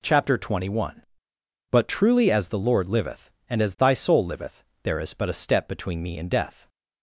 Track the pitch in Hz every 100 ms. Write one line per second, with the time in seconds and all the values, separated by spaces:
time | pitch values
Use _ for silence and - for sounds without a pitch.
0 | - 147 - 127 - 95 95 107 85 -
1 | _ _ _ _ _ _ _ 120 - -
2 | 220 247 220 107 92 104 110 113 90 110
3 | 76 - _ _ _ 117 107 - 131 131
4 | - 151 87 76 - _ _ _ - 78
5 | 80 - 92 - - 107 - 95 - 82
6 | 85 85 87 120 - - _ _ _ _